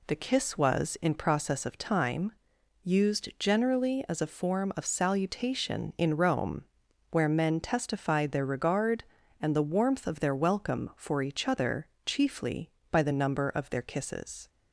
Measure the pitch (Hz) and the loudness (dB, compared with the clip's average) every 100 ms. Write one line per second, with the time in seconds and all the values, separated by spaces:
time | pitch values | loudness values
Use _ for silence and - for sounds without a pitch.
0 | - 151 - 262 - - 139 - 156 - | -4 -6 2 2 2 2 2 4 0 0
1 | 165 147 - 151 - 139 123 - - 196 | -2 0 0 0 0 -4 -4 -8 -2 0
2 | 123 139 196 - _ _ _ _ 180 185 | 2 -2 -4 -8 _ _ _ _ 0 4
3 | 208 214 - - 202 214 254 254 254 262 | 4 0 -8 -4 2 2 4 2 0 -2
4 | - 165 156 - 180 190 196 - - - | -4 -4 -4 -2 -2 0 -2 -4 -4 0
5 | 185 196 190 - 247 262 - 107 110 - | 2 2 -2 -2 -4 -2 -4 -4 -4 0
6 | 165 156 180 143 95 73 - _ _ _ | 0 4 2 2 -2 -6 -10 _ _ _
7 | _ 165 156 156 160 160 - 247 - 208 | _ 2 4 4 2 0 -2 -4 -4 -6
8 | - 151 147 139 135 135 160 196 220 226 | 0 0 2 0 -2 0 2 2 0 -2
9 | - _ _ _ 156 151 147 180 247 262 | -6 _ _ _ 0 2 2 2 2 0
10 | - 156 151 135 165 202 - 123 120 - | -2 -2 -2 2 2 2 -2 -4 -4 -10
11 | - 147 135 - - 262 123 131 - _ | -4 -2 -2 -4 -2 0 0 -2 -8 _
12 | - - 277 - 123 - 160 _ _ 165 | -6 0 0 0 -6 -6 -10 _ _ 2
13 | 147 139 139 135 139 - 139 123 - 143 | 2 2 2 0 -2 -2 -4 -6 -4 -8
14 | - - - - - _ _ | -6 -10 -10 -14 -18 _ _